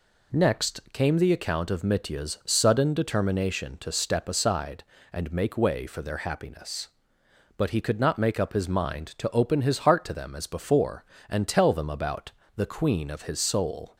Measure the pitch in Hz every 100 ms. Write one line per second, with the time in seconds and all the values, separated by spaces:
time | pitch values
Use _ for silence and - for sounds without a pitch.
0 | _ _ _ 151 170 110 - - - -
1 | 135 165 180 170 - 82 87 92 101 98
2 | - 71 78 - - - 110 113 147 147
3 | - 110 98 95 95 - 69 67 - -
4 | - - - 92 117 87 73 - _ -
5 | - 87 82 85 107 - 110 64 65 -
6 | 73 73 87 73 - - - - - _
7 | _ _ _ _ _ - 101 113 - 107
8 | 139 131 113 113 98 104 87 92 82 73
9 | 80 - - 117 123 151 131 135 - 202
10 | - 76 67 69 - 85 - 143 69 -
11 | _ - - 104 98 - 180 82 76 71
12 | 73 71 - _ _ - 101 - 160 92
13 | 71 73 - 76 - 104 82 73 -